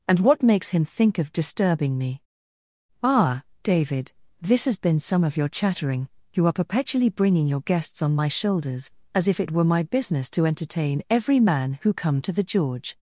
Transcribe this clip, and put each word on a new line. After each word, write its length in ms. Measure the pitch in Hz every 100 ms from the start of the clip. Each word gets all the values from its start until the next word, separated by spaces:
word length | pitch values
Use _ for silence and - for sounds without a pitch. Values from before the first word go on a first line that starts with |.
| -
"And 120 | 180
what 240 | 202 302
makes 260 | 240 202 -
him 160 | 170
think 340 | 156 - 220 196
of 120 | 151
disturbing 640 | - 156 - 190 160 143 131
me? 240 | 127 131 _ _ _ _ _ _ _ _
Ah, 400 | 247 269 147 127 _ -
David, 480 | - 175 147 135 131 _ - _
this 240 | 170 240
has 120 | 277 202
been 220 | 175 156
some 240 | - 180
of 140 | 165 151
your 120 | 147
chattering; 600 | - 202 180 143 127 131 - _
you 120 | - 170
are 60 |
perpetually 560 | 165 180 226 277 262 247
bringing 380 | - 196 175 147
your 140 | 143
guests 400 | - 175 160 -
on 140 | 147
my 120 | 151 151
shoulders, 640 | - 208 185 143 127 135 - _
as 140 | 190 180
if 120 | 185
it 120 | 185
were 120 | 160
my 200 | 165 170
business 460 | 160 262 254 143 131
to 140 | -
entertain 580 | 160 160 156 170 147 143 -
every 300 | 240 220 269
man 400 | 214 143 131 139
who 120 | 214
come 280 | - 165 139
to 100 | 139
the 120 | 175
George." 520 | 190 202 139 123 - - _